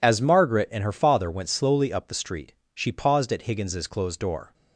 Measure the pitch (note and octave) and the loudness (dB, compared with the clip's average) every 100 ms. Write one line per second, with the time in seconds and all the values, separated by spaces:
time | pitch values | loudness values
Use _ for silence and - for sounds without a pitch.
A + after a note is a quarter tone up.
0 | A#2+ G#2+ C#3 F3+ D#3+ A2 G2+ A2 G2+ - | 4 4 4 4 4 2 0 -2 -4 2
1 | D3+ B2+ F2 F2+ F2+ - C3+ C#3+ C#3 F#2+ | 2 4 0 -6 -6 -2 0 2 0 -2
2 | _ - - F2 B1+ _ _ - B2 - | _ -10 -8 -10 -10 _ _ -6 -6 0
3 | C#3+ C#3+ C3 F#2+ - G#2+ G2 F2+ D#2+ - | 2 2 0 -4 -4 -6 -4 -6 -6 -4
4 | F#2 E2+ G2 D#2+ - _ _ | -4 -4 -4 -6 -10 _ _